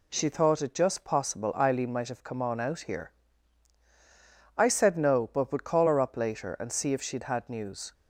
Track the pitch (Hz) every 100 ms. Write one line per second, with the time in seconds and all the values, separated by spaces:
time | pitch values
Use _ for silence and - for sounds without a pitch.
0 | _ - 156 - 156 156 139 - 185 -
1 | - 147 - - 107 - 139 127 123 120
2 | 120 120 - 127 123 117 123 165 - 85
3 | 82 _ _ _ _ _ _ _ _ _
4 | _ _ _ _ _ - 233 - 208 170
5 | 147 127 113 139 131 139 - 165 165 143
6 | 127 - 113 110 98 - 120 - 147 135
7 | - 127 - 120 - 117 101 98 - _